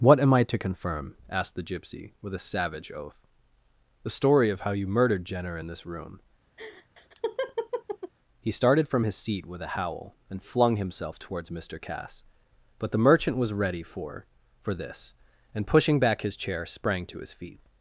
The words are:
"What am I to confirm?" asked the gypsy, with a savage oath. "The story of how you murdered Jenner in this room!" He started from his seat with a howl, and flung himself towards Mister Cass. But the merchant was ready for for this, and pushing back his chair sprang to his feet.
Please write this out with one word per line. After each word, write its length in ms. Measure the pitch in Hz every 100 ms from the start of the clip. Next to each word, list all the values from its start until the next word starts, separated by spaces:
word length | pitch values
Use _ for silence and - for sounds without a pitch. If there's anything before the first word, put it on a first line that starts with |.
"What 180 | 117 143
am 140 | 139
I 100 | 127
to 120 | 120 -
confirm?" 560 | 98 92 87 78 69 - -
asked 240 | 95 -
the 80 | -
gypsy, 480 | 85 87 - - 98 _
with 100 | 101
a 60 | 92
savage 520 | - 98 87 78 -
oath. 360 | 76 73 - _ _ _ _ _ _ _ _
"The 80 | 113
story 400 | - 139 143 113
of 120 | 95
how 100 | 101
you 160 | 101 95
murdered 380 | 107 123 98
Jenner 340 | 90 92 90 85
in 100 | 80
this 180 | 82 87
room!" 360 | 85 76 101 _ _ _ - 440 392 _ - _ - 453 480 539 - 453 466 - 403 - _ _ _
He 100 | 113
started 380 | - 123 147 151
from 160 | 127
his 120 | 110
seat 300 | - - 98
with 160 | 80 90
a 160 | 82 -
howl, 400 | 87 78 - _ _
and 120 | 98
flung 340 | - 123 120 110
himself 420 | 95 - 80 -
towards 320 | - 87 82
Mister 260 | 85 - 82
Cass. 460 | - 78 - - - _ _ _ _ _
But 140 | 110
the 120 | 117
merchant 320 | 120 160 - 127
was 160 | 117
ready 300 | 101 98 87
for 420 | 82 98 76 - - _ _ _
for 100 | -
this, 400 | 87 73 - - _ _ _ _
and 140 | 110 104
pushing 320 | 156 - 147
back 240 | 120 107
his 120 | 104
chair 300 | - - 85
sprang 400 | 87 - 113 92
to 140 | 87 -
his 160 | -
feet. 260 | - 87 - _ _